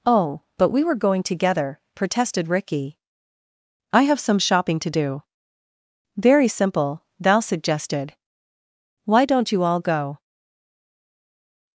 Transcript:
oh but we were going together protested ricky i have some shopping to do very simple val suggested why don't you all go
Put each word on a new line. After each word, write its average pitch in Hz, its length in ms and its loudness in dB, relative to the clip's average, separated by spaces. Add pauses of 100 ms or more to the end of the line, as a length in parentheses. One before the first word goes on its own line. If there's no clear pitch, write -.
oh 175 360 2 (160)
but - 120 4
we 277 140 0
were 339 120 0
going 190 260 0
together 170 580 -2 (140)
protested 202 540 -4
ricky 156 500 -4 (960)
i 240 100 6
have 285 160 2
some 202 200 0
shopping 180 400 0
to 165 100 -6
do 147 320 -4 (960)
very 262 300 6
simple 165 560 -2 (160)
val 196 220 2
suggested 151 760 -6 (920)
why 226 200 4
don't 254 260 0
you 190 100 0
all 175 180 0
go 147 380 -4 (1600)